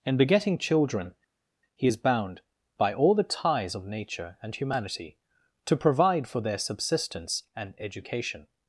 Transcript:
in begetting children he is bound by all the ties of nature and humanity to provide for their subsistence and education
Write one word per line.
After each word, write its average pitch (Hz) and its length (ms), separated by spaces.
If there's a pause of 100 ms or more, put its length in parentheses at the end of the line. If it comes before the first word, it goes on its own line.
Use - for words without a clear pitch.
in 131 140
begetting 180 400
children 127 560 (600)
he 131 140
is 117 120
bound 110 440 (360)
by 104 160
all 160 220
the 202 80
ties 131 520
of 95 100
nature 98 580
and 110 120
humanity 113 640 (480)
to 160 120
provide 156 500
for 123 140
their 104 180
subsistence - 880 (100)
and 101 240
education 104 680 (220)